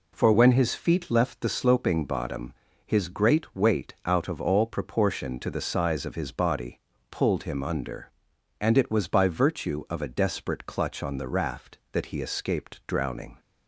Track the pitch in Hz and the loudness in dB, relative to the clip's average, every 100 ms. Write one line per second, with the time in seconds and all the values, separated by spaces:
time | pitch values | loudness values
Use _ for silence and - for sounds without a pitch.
0 | _ - 117 107 123 123 120 - - 175 | _ 2 4 6 6 6 2 0 2 2
1 | - 117 123 - 117 - 123 127 104 82 | 2 2 2 -2 -4 0 2 4 2 0
2 | 71 65 60 58 62 - _ _ _ 107 | 0 -4 -4 -6 -10 -14 _ _ _ 0
3 | 87 - 107 156 - 95 107 78 - - | 0 0 2 2 -2 0 2 2 -4 -8
4 | - 90 87 76 71 98 113 - - - | 0 0 0 -4 0 2 0 -4 -4 0
5 | 104 - 65 64 - 71 - 95 85 78 | 0 0 -6 -6 -6 -6 -4 -2 0 -2
6 | 73 80 71 - 87 71 60 - _ _ | -4 -6 -6 -2 -2 -2 -6 -12 _ _
7 | _ - 127 90 87 71 69 78 69 57 | _ 0 0 0 -2 -4 -2 -4 -4 -10
8 | - _ _ _ _ _ 110 117 - 110 | -14 _ _ _ _ _ 2 2 2 -2
9 | 87 101 95 82 143 - 90 76 - 80 | 2 2 2 2 0 0 -6 -6 -6 -6
10 | 73 64 95 - - 78 - - 80 - | -4 0 -2 -2 -6 -6 -6 -4 -4 -4
11 | 73 73 64 90 73 62 - - _ 87 | -6 -6 -2 -2 -2 -6 -16 -20 _ -6
12 | - 71 65 - - 82 - - - 82 | -4 -6 -6 -6 -4 -4 -4 -20 -6 -4
13 | 67 58 53 57 _ _ | -2 -6 -12 -18 _ _